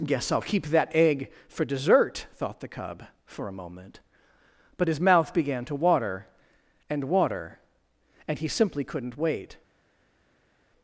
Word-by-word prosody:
"Guess 140 -4 -1
I'll - - +2
keep 200 -6 -2
that 160 +1 +3
egg 155 -4 +4 0.2
for - - -3
dessert," 135 0 +3
thought - - -7
the - - -10
cub - - -10 0.2
for - - -9
a 100 - -10
moment. 90 0 -14 0.8
But 180 - +1
his 160 -2 0
mouth 175 -3 +5
began 140 -7 -1
to 145 - -5
water 135 - +1 0.6
and 145 -2 -3
water, 185 +6 0 0.7
and 155 - -3
he 155 - -3
simply 190 - 0
couldn't 125 -3 -8
wait. 160 +1 -3
145 Hz, 145 wpm, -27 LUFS, 130-165 Hz, 0.8 s, mouth